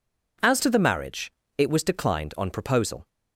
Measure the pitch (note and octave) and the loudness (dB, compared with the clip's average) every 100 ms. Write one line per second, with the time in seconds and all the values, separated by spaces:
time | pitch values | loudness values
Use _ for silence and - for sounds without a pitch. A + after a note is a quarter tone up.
0 | _ _ _ _ A3+ C4 C#4 A3+ D#3+ E2+ | _ _ _ _ 2 2 2 4 4 0
1 | C2+ - - _ _ - C#3 D#3 - - | -4 -10 -14 _ _ -2 2 2 0 -2
2 | A2+ D#2+ D2+ - F#2+ - - B2+ G#2+ - | -2 -2 -4 -6 -6 -6 0 0 0 -8
3 | - _ _ | -16 _ _